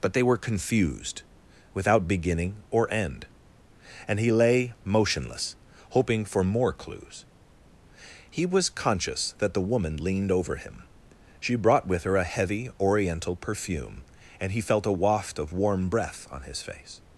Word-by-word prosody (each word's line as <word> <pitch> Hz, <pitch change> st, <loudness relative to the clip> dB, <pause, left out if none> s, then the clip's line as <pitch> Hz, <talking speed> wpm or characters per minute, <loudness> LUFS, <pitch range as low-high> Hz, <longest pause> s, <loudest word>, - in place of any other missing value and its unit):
But -, -, 0 dB
they 125 Hz, -, +4 dB
were 125 Hz, 0 st, +5 dB
confused, 100 Hz, -, -1 dB, 0.5 s
without 95 Hz, -1 st, +4 dB
beginning 90 Hz, +2 st, -1 dB
or 115 Hz, 0 st, +3 dB
end; 100 Hz, -, -3 dB, 0.8 s
and 105 Hz, -1 st, 0 dB
he 115 Hz, +1 st, +3 dB
lay 120 Hz, +2 st, +5 dB
motionless, 100 Hz, -, 0 dB, 0.3 s
hoping 120 Hz, -4 st, +2 dB
for 100 Hz, -1 st, +1 dB
more 110 Hz, +7 st, +2 dB
clues. -, -, -15 dB, 1.0 s
He 170 Hz, +3 st, -2 dB
was 185 Hz, -1 st, +3 dB
conscious -, -, -1 dB
that 105 Hz, -3 st, 0 dB
the 95 Hz, -1 st, -1 dB
woman 90 Hz, -11 st, 0 dB
leaned 95 Hz, +5 st, -1 dB
over 90 Hz, -3 st, +1 dB
him. -, -, -15 dB, 0.5 s
She 120 Hz, -, 0 dB
brought 110 Hz, -, +5 dB
with 90 Hz, -1 st, -1 dB
her 95 Hz, -, +2 dB
a 90 Hz, -2 st, +1 dB
heavy 105 Hz, +6 st, -2 dB
oriental 95 Hz, -4 st, +1 dB
perfume, 90 Hz, -, -6 dB, 0.3 s
and 95 Hz, +1 st, -4 dB
he 115 Hz, -, -1 dB
felt 105 Hz, -1 st, +1 dB
a 105 Hz, -, +2 dB
waft 100 Hz, +2 st, +1 dB
of 75 Hz, -, -5 dB
warm 95 Hz, 0 st, 0 dB
breath -, -, -3 dB
on -, -, -12 dB
his -, -, -7 dB
face. -, -, -14 dB
100 Hz, 155 wpm, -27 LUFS, 90-110 Hz, 1.0 s, were